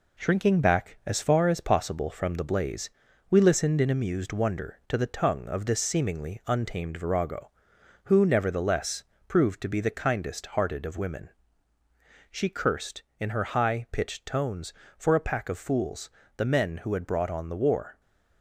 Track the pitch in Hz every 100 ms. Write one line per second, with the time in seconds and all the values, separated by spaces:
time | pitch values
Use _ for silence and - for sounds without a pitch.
0 | _ _ - 185 202 190 104 87 - -
1 | - - - 156 175 170 - 87 - 80
2 | 76 - 90 85 78 98 73 53 - _
3 | _ _ _ 190 185 165 151 151 131 135
4 | 104 90 92 104 113 90 76 - _ 117
5 | 123 - 151 76 60 95 107 113 - 165
6 | 120 80 76 104 - 123 113 92 82 80
7 | 85 90 85 - - _ _ _ _ _
8 | - 196 196 117 95 87 92 87 - -
9 | _ _ _ 180 123 92 101 104 110 -
10 | 135 117 87 - - - 92 71 82 80
11 | 95 78 - _ _ _ _ _ _ _
12 | _ - _ - 196 - - 80 - -
13 | _ _ 110 113 98 123 117 117 120 -
14 | - - - 135 139 92 82 - - _
15 | - 160 - 117 - 87 - 127 85 -
16 | - _ _ - 120 139 95 82 110 98
17 | 87 87 87 82 82 87 139 85 - -
18 | _ _ _ _